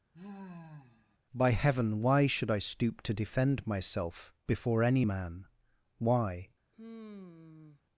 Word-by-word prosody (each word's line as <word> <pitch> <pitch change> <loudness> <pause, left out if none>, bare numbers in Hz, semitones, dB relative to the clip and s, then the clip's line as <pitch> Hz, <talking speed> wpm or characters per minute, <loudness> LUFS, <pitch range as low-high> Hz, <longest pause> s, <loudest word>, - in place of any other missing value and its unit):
By 125 0 +3
Heaven, 110 -2 0
why 140 +3 +4
should 130 - +1
I 110 - +1
stoop 100 +5 0
to 115 - -2
defend 125 +2 -1
myself 95 -4 -2
before 115 -2 0
any 125 +2 +3
man? 95 -4 -4 0.5
Why? 115 -6 -1
115 Hz, 100 wpm, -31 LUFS, 95-125 Hz, 0.5 s, why